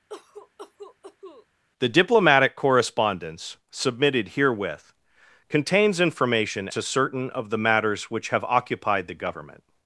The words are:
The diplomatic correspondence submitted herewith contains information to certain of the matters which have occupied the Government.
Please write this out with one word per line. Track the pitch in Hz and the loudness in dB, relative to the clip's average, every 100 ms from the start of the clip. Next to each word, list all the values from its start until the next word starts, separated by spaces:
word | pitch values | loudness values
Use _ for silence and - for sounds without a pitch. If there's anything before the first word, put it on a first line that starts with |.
| _ 392 _ 403 - _ 392 _ 381 _ 359 _ 370 277 _ _ _ _ | _ -18 _ -20 -20 _ -20 _ -20 _ -20 _ -20 -20 _ _ _ _
The | 123 | 2
diplomatic | 147 185 233 170 139 135 - | 2 4 6 6 6 4 2
correspondence | 139 127 117 - 107 92 82 82 - - _ | 2 4 2 0 0 0 -8 -12 -16 -18 _
submitted | - 135 120 143 127 95 | -6 -6 0 0 0 -4
herewith | - 139 110 92 73 _ _ _ _ _ _ _ | -2 0 0 -6 -8 _ _ _ _ _ _ _
contains | 151 147 196 214 170 | -2 0 2 2 2
information | 175 - 123 113 107 107 95 | -2 0 0 0 0 -6 -6
to | 113 | -8
certain | 104 135 135 131 127 | -4 -2 -2 -4 -8
of | 131 107 | -8 -6
the | 110 | -2
matters | 110 110 107 101 | 2 2 2 -4
which | - 113 - | -6 -8 -4
have | 113 | -4
occupied | - 123 - 113 110 101 85 | 0 -2 0 -6 -2 -2 -4
the | |
Government. | 80 90 - 71 69 _ _ | -8 -8 -8 -18 -20 _ _